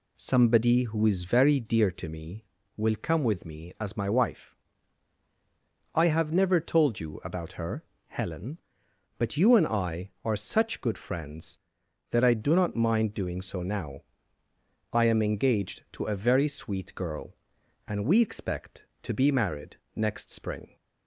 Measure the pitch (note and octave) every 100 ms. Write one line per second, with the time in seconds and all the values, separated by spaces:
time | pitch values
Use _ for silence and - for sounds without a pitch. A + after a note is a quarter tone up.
0 | _ _ - B2+ A#2+ A#2 A#2+ B2 A#2+ G#2+
1 | A2 F#2+ F2+ A#2+ C#3+ C#3+ A2+ A2+ G2+ -
2 | E2 D#2 D#2+ G#2+ _ _ _ - A2 A2
3 | - E3 B2 F#2+ D#2+ D#2 E2+ - G#2 G#2+
4 | G2 A#2 G2+ - - _ _ _ _ _
5 | _ _ _ _ _ _ _ _ _ D#3+
6 | E3+ D#3 D3+ E3+ F#3+ F3+ - E3 D3 G#2
7 | D#2 D#2 F2+ F2+ E2 - E2+ C#3 _ _
8 | _ - G2+ D#2 G#2 D#3+ _ _ _ _
9 | _ _ A#2 C#3 G#3 A#3 D#3+ G#2+ F2+ E2
10 | G2+ _ A2+ G#2+ - G#3+ A3+ - A#2+ G#2
11 | - F2 D2 D#2 - - _ _ _ _
12 | _ A#2+ B2 A2+ C3 F3 F3+ A#2+ A2+ A2
13 | A2 G#2 F2+ F2+ - F#2+ F2+ G#2 D2+ C#2
14 | _ _ _ _ _ _ _ _ _ A#2
15 | A#2 A2+ G#2+ G#2+ C3+ A2 F#2+ - _ -
16 | - G2+ A2 C3 D3 - - F#2+ F2+ -
17 | F2 D2+ C2+ _ _ _ _ _ - G#2
18 | G#2+ G#3+ A#3 - - D2+ - - _ _
19 | - A2+ C#3+ C3+ G2 D2 D2 - _ -
20 | G#2+ G#2 - - F#2 C#2+ - _ _ _